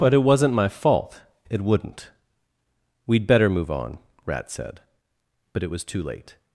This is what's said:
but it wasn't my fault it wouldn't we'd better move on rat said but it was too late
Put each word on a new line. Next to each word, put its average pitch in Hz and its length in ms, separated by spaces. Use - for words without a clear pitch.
but 131 140
it 139 80
wasn't 135 320
my 101 120
fault - 540
it 104 140
wouldn't 104 480
we'd 113 240
better 110 220
move 87 200
on 64 300
rat 67 220
said - 340
but - 120
it 80 80
was 87 160
too 98 160
late 62 340